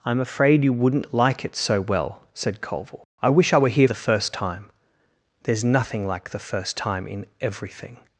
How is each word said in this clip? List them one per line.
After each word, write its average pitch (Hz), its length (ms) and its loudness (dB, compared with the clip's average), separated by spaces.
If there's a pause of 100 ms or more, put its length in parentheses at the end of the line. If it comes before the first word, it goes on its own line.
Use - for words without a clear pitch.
"I'm 123 160 0
afraid 143 440 4
you 135 100 4
wouldn't 127 400 0
like 123 320 2
it - 100 -8
so 104 240 0
well," 92 440 -2 (100)
said - 260 -6
Colville. - 440 -10 (180)
"I 113 80 2
wish 170 240 4
I 151 60 6
were 135 100 4
here 131 180 6
the 113 80 2
first - 400 -2
time. 95 380 -8 (720)
There's 113 200 -2
nothing 120 440 0
like 92 220 -6
the 101 100 -8
first - 360 -8
time 98 300 -4
in 101 180 -10 (160)
everything." 104 580 -10 (220)